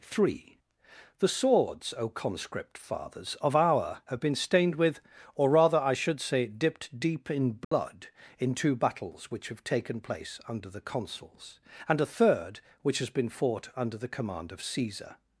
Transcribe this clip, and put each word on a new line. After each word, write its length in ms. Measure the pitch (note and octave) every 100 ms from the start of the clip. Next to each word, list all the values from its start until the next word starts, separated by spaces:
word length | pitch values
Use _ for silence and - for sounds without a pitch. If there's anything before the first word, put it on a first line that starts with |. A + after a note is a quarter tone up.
Three, 560 | - - F3+ D#2+ - _ _ _ _ - - _
The 80 | F#3+
swords, 640 | - C4 A3 G#2 D#2 -
O 160 | - A2+
conscript 680 | - A#2+ F2+ - - - -
fathers, 580 | - D2+ C#2+ - -
of 200 | - D3
our 460 | D3 E3+ C#3 E2 F2+ -
have 120 | B2
been 140 | D3+
stained 400 | C3+ - F#3 F3
with, 260 | D#3 E3 D3 _ - -
or 160 | - C#3
rather, 260 | D#3 D#3+ D#3
I 160 | C3+
should 260 | B2+ - D3
say, 280 | - C3+ A#2
dipped 520 | G#2+ D#3+ D#3+ - A#2+
deep 300 | E3 D#3+ -
in 220 | C#3+ C3
blood 560 | G#2 - D3 C2+ - - _ - -
in 160 | B2+
two 200 | B2+ D3+
battles 540 | B2 B2+ - F#2 D#2 -
which 200 | A2+ -
have 140 | A2
taken 380 | - B2+ - A#2
place 380 | - F#2 D#2+ - -
under 220 | A2+ G2
the 120 | F#2
consuls, 760 | - C3 F#2+ - - _ - - _ - -
and 140 | D#3
a 60 | D3
third, 520 | - A#3 A#2 E2+ G#2 _ _
which 160 | C#3+ C3
has 140 | B2+
been 180 | C#3+ A2+
fought 400 | - C3+ G#2+ -
under 220 | - A#2+ G#2+
the 120 | B2
command 420 | - A2 F2 E2+
of 120 | F#2+
Caesar. 540 | - - A2+ G2 - - _ _